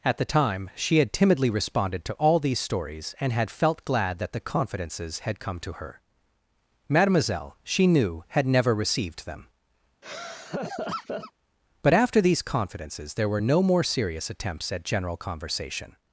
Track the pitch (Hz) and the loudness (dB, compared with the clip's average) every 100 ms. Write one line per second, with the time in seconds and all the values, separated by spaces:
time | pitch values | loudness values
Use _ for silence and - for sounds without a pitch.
0 | 135 - 135 151 127 95 95 - - 160 | 0 0 2 2 2 -2 -8 -8 2 2
1 | 123 - 196 151 131 107 - 120 95 92 | 2 4 4 4 2 0 -2 -2 -2 -4
2 | - 107 151 165 143 123 - 98 76 78 | -6 0 2 4 2 -2 -2 -4 -4 -10
3 | - - 135 120 110 - 160 165 - 123 | -12 -6 -4 -2 -2 0 0 0 -2 0
4 | 95 85 90 120 - 165 127 95 85 - | 0 -2 -6 -6 -4 -2 -2 -4 -8 -6
5 | 82 - - 101 - 87 - 78 69 - | -8 -6 -6 -6 -6 -8 -8 -10 -12 -14
6 | _ _ _ _ _ _ _ _ _ 147 | _ _ _ _ _ _ _ _ _ 4
7 | 202 180 117 85 71 - - - 185 160 | 6 4 2 -4 -6 -16 -6 2 6 6
8 | 101 82 - 151 131 127 123 107 107 - | 4 -2 -2 0 4 4 4 0 0 -2
9 | 90 - - - - _ _ _ _ _ | -4 -8 -12 -14 -16 _ _ _ _ _
10 | - - - - - - 226 807 220 - | -16 -14 -12 -14 -10 -8 -6 -6 -6 -6
11 | - 214 - _ _ _ _ _ 143 175 | -6 -10 -10 _ _ _ _ _ 4 4
12 | 254 226 185 170 - 127 98 - 78 - | 6 4 4 2 0 -4 -4 -6 -10 -10
13 | 76 - 104 104 107 160 190 180 156 - | -8 -2 0 0 2 4 4 2 2 -2
14 | 98 80 - - 101 82 - 90 - 104 | -2 -4 -8 -6 -8 -6 -6 -6 -2 -2
15 | 90 85 - 82 80 - 67 - - _ | -2 -6 -6 -8 -6 -6 -6 -8 -10 _
16 | _ | _